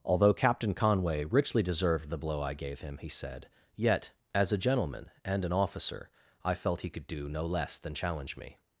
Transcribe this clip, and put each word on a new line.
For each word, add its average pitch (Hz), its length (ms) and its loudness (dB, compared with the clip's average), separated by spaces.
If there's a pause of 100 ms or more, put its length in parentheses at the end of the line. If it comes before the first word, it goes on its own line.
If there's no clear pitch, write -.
"Although 98 300 6
Captain 120 400 2
Conway 90 520 2
richly 117 360 2
deserved 82 480 0
the 78 80 -4
blow 76 240 -4
I 71 140 -4
gave 71 260 -8
him," 71 160 -8
he 80 120 -10
said, - 380 -8 (280)
"yet 107 340 2 (240)
as 101 180 2
a 104 60 2
gentleman 92 540 -2 (120)
and 98 220 -2
an 85 80 0
officer - 560 -2 (340)
I 92 120 0
felt 87 260 -2
he 90 80 -6
could 78 160 -10
do 73 240 -6
no 78 160 -4
less 82 320 -2
than 76 160 -8
challenge 78 420 -4
me. - 220 -14 (240)